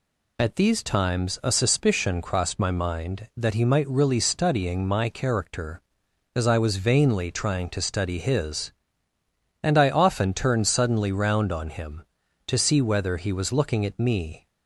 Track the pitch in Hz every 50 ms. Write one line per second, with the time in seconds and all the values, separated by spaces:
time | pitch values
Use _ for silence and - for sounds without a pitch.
0 | _ _ _ _ _ _ _ - 120 107 - - 190 220 226 - - - - 101
1 | 95 90 90 90 92 92 - - - 131 - - 113 113 - - - - 202 -
2 | - - 90 87 - - - 95 90 - - - 101 92 90 90 87 87 82 82
3 | 82 87 95 95 110 - _ 120 117 110 101 110 120 120 135 151 147 139 131 131
4 | 147 139 127 113 - - - - 175 180 147 104 90 87 87 92 95 95 101 107
5 | 117 117 - - - 131 120 101 87 _ - - 82 78 82 - _ _ _ _
6 | _ _ _ _ _ _ _ 127 113 120 117 113 113 110 98 95 95 117 127 143
7 | 147 135 110 95 87 87 - - - 107 95 90 90 87 - 98 92 - - 107
8 | 95 87 90 85 - 127 135 107 78 78 78 - - - _ _ _ _ _ _
9 | _ _ _ _ _ _ _ _ _ _ _ _ - 156 151 151 143 135 139 147
10 | 175 185 - - 101 95 95 - - 131 120 113 107 - - - 123 120 120 110
11 | 104 101 95 98 104 107 107 107 107 95 87 80 80 80 - - 80 78 76 80
12 | - _ _ _ _ _ _ _ _ - 131 123 - - 156 147 127 110 104 101
13 | 95 92 90 85 - 104 95 92 95 - 123 143 143 - 127 110 104 98 - -
14 | 117 123 117 98 82 80 80 - _ _ _ _ _